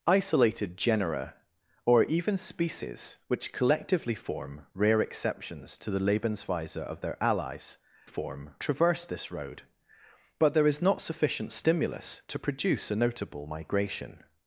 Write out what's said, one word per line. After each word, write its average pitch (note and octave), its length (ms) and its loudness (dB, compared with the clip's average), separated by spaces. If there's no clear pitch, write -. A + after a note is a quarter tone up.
Isolated B2+ 680 4
genera E2+ 580 0
or A#2+ 200 8
even E3+ 300 0
species - 920 -2
which - 260 -2
collectively C3+ 640 0
form D2 580 -8
rare G#2+ 260 4
exceptions - 760 -4
to - 140 -6
the F#2+ 80 0
Lebensweise G2 760 0
of E2 260 -6
their - 200 -6
allies E2+ 560 -2
form C#2+ 540 -8
traversed D#3+ 500 0
this - 220 -6
road, C#2+ 320 -8
but D3 160 4
there D3+ 140 4
is D3 140 2
not D#3+ 200 2
sufficient - 520 0
stimulus - 760 0
to - 120 -6
produce C#3+ 500 0
a G#2+ 60 0
notable G#2 500 -2
migration. D#2+ 760 -4